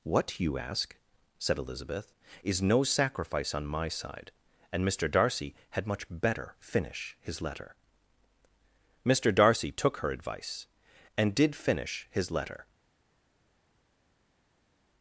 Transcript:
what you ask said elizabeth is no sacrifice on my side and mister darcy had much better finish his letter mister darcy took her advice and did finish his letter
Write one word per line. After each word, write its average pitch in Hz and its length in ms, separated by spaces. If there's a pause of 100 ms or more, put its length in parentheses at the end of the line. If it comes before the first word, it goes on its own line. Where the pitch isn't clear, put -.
what 85 360
you 76 180
ask - 420 (420)
said 76 200
elizabeth 67 560 (260)
is 92 220
no 113 220
sacrifice 92 680
on 73 140
my 78 220
side - 420 (400)
and 92 140
mister 95 240
darcy 90 480 (140)
had 95 180
much 101 200
better 85 520
finish - 580
his - 220
letter - 340 (1300)
mister 123 300
darcy 104 400
took - 240
her 71 140
advice - 560 (500)
and 104 180
did 147 180
finish - 580
his 92 200
letter - 360 (2250)